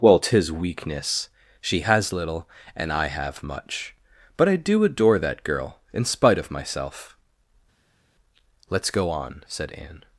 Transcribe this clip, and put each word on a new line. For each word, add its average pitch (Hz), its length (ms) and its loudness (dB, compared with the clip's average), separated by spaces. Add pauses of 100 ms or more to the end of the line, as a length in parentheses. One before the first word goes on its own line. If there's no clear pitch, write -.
Well, 101 180 10
'tis 87 320 2
weakness! 80 760 -6 (320)
She 90 220 -2
has 107 320 2
little, 82 340 -6 (260)
and 80 180 -6
I 78 160 -2
have 73 360 -8
much; - 520 -10 (420)
but 170 100 4
I 190 80 4
do 208 300 2
adore 113 340 4
that 78 240 -4
girl, 67 380 -6 (100)
in - 140 -2
spite 113 320 4
of 82 120 -8
myself!' - 680 -10 (1500)
'Let's 95 200 -2
go 95 200 0
on,' 73 360 -8
said - 280 -10
Anne. 73 320 -18 (140)